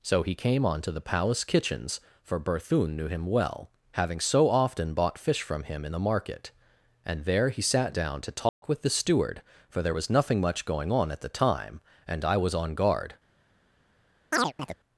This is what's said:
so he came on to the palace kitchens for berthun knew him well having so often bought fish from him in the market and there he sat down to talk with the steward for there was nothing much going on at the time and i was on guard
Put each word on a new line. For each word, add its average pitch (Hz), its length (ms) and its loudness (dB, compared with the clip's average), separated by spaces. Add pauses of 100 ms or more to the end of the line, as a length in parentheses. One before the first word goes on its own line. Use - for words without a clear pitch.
so 90 220 2
he 92 120 -2
came 127 300 2
on 78 160 0
to 87 100 -4
the 78 100 -6
palace 95 420 0
kitchens - 560 -2 (240)
for 87 160 -2
berthun 82 560 0
knew 78 120 -2
him 82 200 -4
well 101 420 0 (240)
having 85 260 -2
so 139 300 4
often 107 440 2
bought 85 260 0
fish - 220 0
from 73 220 -4
him 76 220 -6
in 76 80 -6
the 82 80 -4
market - 540 -2 (520)
and 78 200 -4
there 98 240 2
he 110 140 -4
sat 127 340 0
down 76 260 -2
to - 120 -10
talk - 360 -4
with 151 140 -2
the 135 80 0
steward - 500 0 (300)
for 90 120 -2
there 82 120 2
was 80 180 -2
nothing 120 300 4
much 87 240 0
going 78 260 -2
on 98 220 0
at - 80 -10
the - 80 -8
time 76 520 -2 (280)
and 82 160 -4
i 90 120 2
was 90 180 2
on 80 200 -2
guard 92 400 0 (1800)